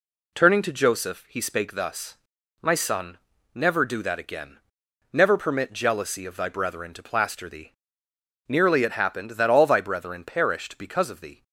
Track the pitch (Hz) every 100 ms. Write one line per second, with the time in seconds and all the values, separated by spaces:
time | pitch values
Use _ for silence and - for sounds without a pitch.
0 | _ _ _ - 170 202 196 127 131 113
1 | 92 90 _ 120 - 113 101 98 87 -
2 | - - _ _ _ _ 156 170 - 101
3 | 90 85 _ _ _ 120 165 170 131 117
4 | 95 85 78 85 73 - _ _ _ _
5 | _ 139 196 196 160 135 131 107 120 107
6 | 95 - 92 87 92 98 92 85 85 82
7 | - 113 104 - 87 78 78 _ _ _
8 | _ _ _ _ - 139 185 156 113 -
9 | 95 95 107 113 117 131 156 113 98 92
10 | 90 87 85 170 147 82 - - 98 180
11 | 156 92 78 - _